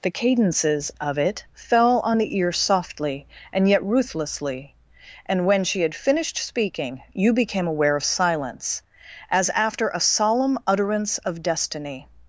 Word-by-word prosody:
The 185 - +1
cadences 175 - +1
of 145 -1 -3
it 180 +8 -1
fell 240 +1 +3
on 225 0 +1
the 220 -1 0
ear 175 -2 0
softly 150 -8 -1 0.2
and 190 0 +3
yet 200 -1 +4
ruthlessly, 150 - -3 0.5
and 185 -2 0
when 195 0 +3
she 185 0 -1
had 160 -1 0
finished 295 - 0
speaking 150 - -4
you 215 +5 +2
became 205 -7 0
aware 150 -2 +2
of 145 - -4
silence, 165 -9 -1 0.5
as 185 0 +3
after 220 +1 0
a 175 - -5
solemn 240 +8 +3
utterance 205 +2 0
of 170 -3 -6
destiny. 150 - -4
185 Hz, 145 wpm, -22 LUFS, 150-215 Hz, 0.5 s, yet